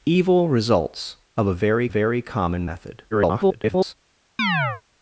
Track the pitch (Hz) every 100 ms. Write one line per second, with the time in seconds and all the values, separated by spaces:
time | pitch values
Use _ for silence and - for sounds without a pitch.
0 | - 175 180 180 170 123 110 98 76 -
1 | - - _ - 101 90 107 113 120 104
2 | 110 120 120 110 87 87 87 80 87 -
3 | _ - 87 90 190 - - 185 - -
4 | _ _ _ - 208 160 - 539 _ _